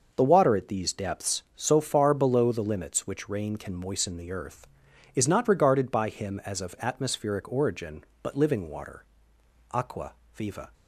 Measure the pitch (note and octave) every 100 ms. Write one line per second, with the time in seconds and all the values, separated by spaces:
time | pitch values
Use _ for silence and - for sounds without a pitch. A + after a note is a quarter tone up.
0 | _ - C3+ F3 E3+ G2+ - G2 F2 -
1 | F#2 D#2 - - _ - - D3+ D3 D3+
2 | C#3+ C#3+ C3+ B2 A#2+ A#2 G#2 G#2 D2+ -
3 | - F#2+ - G2+ G#2 G#2+ - F2+ F#2+ G2
4 | - F2 E2+ F#2 C#2 - - _ _ _
5 | - - B2 G3 A#3+ F3+ C#3+ C3+ B2 A2+
6 | A2 - G2+ G2 - G2 F#2 - A#2+ -
7 | C3 - G#2+ G2+ - B2+ C#3+ F2+ E2 D2+
8 | - _ - C#3 D3+ A#2+ D#2+ D2 C#2+ -
9 | _ _ _ _ _ _ _ A#2+ - -
10 | C#2+ _ _ - G#2+ - - _